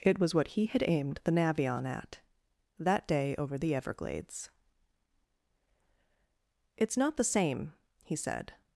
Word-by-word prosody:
It 195 -1 +5
was 175 -4 +3
what 155 -4 +3
he 215 - +1
had 255 +4 +1
aimed 145 -5 +1
the 170 - +2
Navion 150 -7 +2
at, 130 - -8 0.6
that 185 +2 +2
day 140 -4 +1
over 140 -1 -3
the 155 +1 0
Everglades. 130 - -6 2.3
"It's 225 +2 +1
not 295 +4 +2
the 245 -2 +3
same," 160 - +1 0.3
he - - -4
said. - - -5
165 Hz, 135 wpm, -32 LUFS, 140-210 Hz, 2.3 s, It